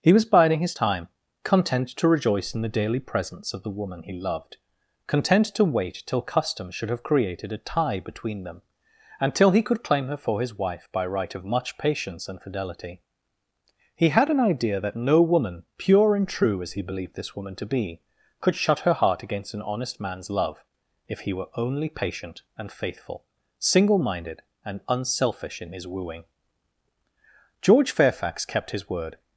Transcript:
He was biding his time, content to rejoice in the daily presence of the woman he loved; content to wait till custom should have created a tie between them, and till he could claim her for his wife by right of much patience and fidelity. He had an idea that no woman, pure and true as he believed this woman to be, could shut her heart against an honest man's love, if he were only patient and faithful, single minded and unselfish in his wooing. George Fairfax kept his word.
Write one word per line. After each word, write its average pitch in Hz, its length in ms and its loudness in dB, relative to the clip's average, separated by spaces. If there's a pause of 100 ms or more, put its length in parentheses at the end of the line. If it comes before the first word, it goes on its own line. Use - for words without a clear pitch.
He 165 120 8
was 220 120 6
biding 160 360 6
his 175 120 -2
time, 95 380 -2 (340)
content 131 460 2
to - 180 0
rejoice 123 480 2
in 113 60 -2
the 113 80 -2
daily 113 320 0
presence - 520 -6
of 98 120 -10
the 107 60 -4
woman 92 340 -8
he 95 80 -10
loved; 90 440 -6 (520)
content 185 380 4
to - 180 2
wait 110 420 0
till 123 140 0
custom - 500 -4
should - 180 -8
have 120 140 -4
created 104 480 -2
a 107 80 -6
tie 143 400 -2
between 101 460 -8
them, 87 180 -12 (560)
and 135 160 0
till 196 160 6
he 208 100 6
could 220 220 -2
claim 139 240 0
her 143 100 -6
for 110 240 -2
his 117 160 -4
wife 90 360 -4
by 92 120 -2
right 92 300 -4
of 90 100 -8
much 117 340 -4
patience 143 500 -4
and 90 120 -12
fidelity. 92 600 -8 (960)
He 165 140 4
had 254 200 4
an 285 80 2
idea 127 400 2
that 101 160 -2
no 135 260 4
woman, 139 440 0 (120)
pure 208 380 6
and 202 140 0
true 101 340 0
as 85 100 -10
he 101 100 -4
believed 92 340 -8
this - 180 -10
woman 98 220 -10
to 113 100 -8
be, 107 340 -2 (380)
could - 160 0
shut - 260 0
her 175 120 2
heart 98 320 2
against 101 280 -6
an 104 100 -6
honest 113 360 -6
man's 92 320 -8
love, 90 320 -2 (460)
if 110 120 -8
he 101 120 -4
were 90 240 -6
only 139 320 -2
patient - 540 -8 (140)
and 104 140 -10
faithful, - 540 -10 (340)
single 202 400 4
minded 87 460 -4 (200)
and 98 240 -8
unselfish 123 720 -2
in 85 120 -12
his 90 160 -12
wooing. 87 380 -8 (1400)
George 262 260 6
Fairfax - 560 0
kept - 240 -4
his 98 180 -6
word. 85 300 -6 (180)